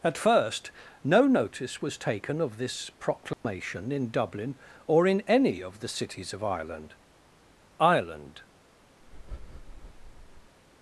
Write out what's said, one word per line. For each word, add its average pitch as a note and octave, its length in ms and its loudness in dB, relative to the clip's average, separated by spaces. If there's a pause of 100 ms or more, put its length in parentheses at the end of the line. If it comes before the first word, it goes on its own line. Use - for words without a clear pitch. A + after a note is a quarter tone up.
At E3 140 2
first E3+ 540 2 (320)
no G#3 240 6
notice C3+ 560 2
was D3 160 -4
taken C#3+ 420 -4
of B2 160 -2
this - 340 -6
proclamation - 1000 -6
in C3+ 180 -2
Dublin A2+ 480 -4 (280)
or E3 200 6
in G3 160 4
any G3+ 400 2
of F#2 180 -12
the A#2 100 -8
cities - 420 -8
of G2 100 -8
Ireland D#2+ 540 -6 (840)
Ireland. E2+ 640 0 (2500)